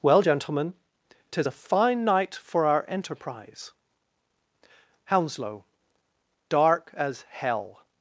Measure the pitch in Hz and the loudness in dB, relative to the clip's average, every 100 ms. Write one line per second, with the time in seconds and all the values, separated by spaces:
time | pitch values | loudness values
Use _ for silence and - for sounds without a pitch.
0 | 143 170 180 143 - 143 160 - _ _ | 6 6 6 0 -2 -4 -4 -8 _ _
1 | _ - _ - 139 - - 190 240 247 | _ -20 _ -4 -4 -6 -2 2 2 0
2 | 226 190 190 - - 170 156 151 - 190 | 2 0 0 -8 -4 0 2 2 0 -8
3 | - 151 - 117 104 107 - _ _ _ | -8 -12 -12 -12 -16 -20 -20 _ _ _
4 | _ _ _ _ _ _ _ _ _ _ | _ _ _ _ _ _ _ _ _ _
5 | - 190 160 - 107 104 _ _ _ _ | -2 0 0 -6 -10 -10 _ _ _ _
6 | _ _ _ _ _ 147 156 165 - - | _ _ _ _ _ 2 4 2 -2 -6
7 | 143 127 - - 135 113 98 104 _ _ | -6 -6 -16 -6 -4 -4 -6 -18 _ _